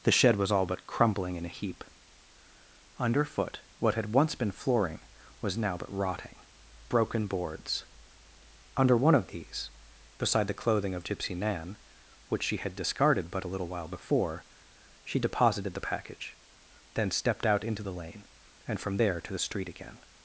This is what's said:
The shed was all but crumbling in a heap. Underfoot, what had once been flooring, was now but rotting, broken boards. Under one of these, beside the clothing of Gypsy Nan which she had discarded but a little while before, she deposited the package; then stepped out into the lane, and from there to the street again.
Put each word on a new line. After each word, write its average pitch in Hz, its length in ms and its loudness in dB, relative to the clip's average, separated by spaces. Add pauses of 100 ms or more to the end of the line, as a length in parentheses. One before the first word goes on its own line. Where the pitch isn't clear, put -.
The 113 80 6
shed 117 240 6
was 98 160 0
all 98 140 4
but - 220 -6
crumbling 95 480 2
in 85 100 -6
a 85 100 -10
heap. - 280 -8 (1120)
Underfoot, 123 640 -2 (180)
what 113 160 2
had 107 200 -2
once 151 200 4
been 107 160 0
flooring, 95 500 0 (400)
was 98 160 -2
now 101 200 -2
but - 180 -8
rotting, 95 420 -4 (520)
broken 113 380 2
boards. 90 600 -4 (880)
Under 127 200 6
one 143 180 6
of 104 140 4
these, - 420 -10 (480)
beside 110 300 0
the 101 60 -2
clothing 101 400 0
of 90 100 -6
Gypsy 95 320 -4
Nan 92 420 -4 (520)
which 107 140 -2
she 104 140 -2
had 95 180 -6
discarded 104 540 0
but 92 140 -4
a 92 40 -8
little 92 180 -4
while 85 220 -6
before, 87 560 -2 (600)
she - 140 -4
deposited 107 560 2
the - 60 -6
package; - 580 -8 (560)
then 104 160 0
stepped - 340 -2
out 104 200 4
into 110 180 -4
the 98 140 -6
lane, 87 340 -10 (400)
and 110 120 -2
from 98 180 -2
there 98 260 2
to - 100 -10
the 95 80 -4
street 92 300 -4
again. 98 300 -14 (240)